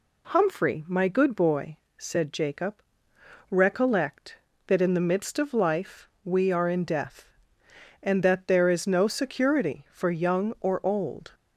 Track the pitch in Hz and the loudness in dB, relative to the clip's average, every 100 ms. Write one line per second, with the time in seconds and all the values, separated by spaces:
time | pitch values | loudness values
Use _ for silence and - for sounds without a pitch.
0 | _ _ - 330 403 - 151 147 156 185 | _ _ 0 2 2 2 -2 -2 -4 0
1 | 190 220 285 220 165 143 156 156 _ _ | 0 2 2 2 2 0 -6 -18 _ _
2 | - 175 147 - 147 - 185 - _ _ | -6 -4 -4 -4 -6 -4 -8 -8 _ _
3 | _ _ - - _ 185 190 - 254 202 | _ _ -20 -20 _ 2 2 2 0 2
4 | 143 _ - - _ _ - 185 180 175 | 0 _ -20 -20 _ _ -2 2 2 2
5 | 175 190 - - 294 233 175 156 196 - | 0 -2 -2 -4 -2 0 0 0 -6 -18
6 | - _ 180 185 190 175 175 180 170 156 | -20 _ -4 0 0 0 0 -2 -2 -2
7 | 135 - - _ _ _ _ - - _ | -4 -12 -20 _ _ _ _ -20 -20 _
8 | 196 196 185 185 - 185 180 175 - 180 | -2 2 2 2 2 2 4 2 0 2
9 | 208 - 269 - 262 294 170 139 - - | 0 -2 -6 0 0 2 -2 -6 -16 -6
10 | 175 170 175 185 214 - 190 185 185 208 | -4 -2 0 0 -2 -4 -4 -2 -2 -2
11 | 160 - - _ _ | -4 -8 -16 _ _